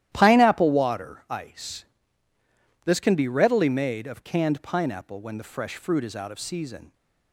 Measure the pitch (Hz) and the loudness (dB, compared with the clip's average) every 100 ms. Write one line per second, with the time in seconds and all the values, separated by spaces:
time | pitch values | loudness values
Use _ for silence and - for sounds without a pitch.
0 | _ - 208 240 233 - 165 139 131 107 | _ 4 6 8 6 4 2 2 0 -4
1 | 92 - _ 113 85 - - - _ _ | -10 -18 _ -12 -12 -16 -16 -16 _ _
2 | _ _ _ _ _ _ _ _ - 175 | _ _ _ _ _ _ _ _ -2 0
3 | - 175 127 131 226 233 156 127 139 110 | 2 2 0 2 4 4 2 0 -2 -6
4 | 120 120 - 175 156 143 - 175 160 92 | -10 -16 -4 -2 0 -2 -4 -4 -4 -6
5 | - 101 110 107 - - 107 - - 160 | -12 -14 -10 -12 -10 -8 -8 -8 -2 -2
6 | 117 101 101 104 - 180 147 95 82 _ | -2 -8 -10 -12 -10 -8 -10 -12 -18 _
7 | _ _ _ | _ _ _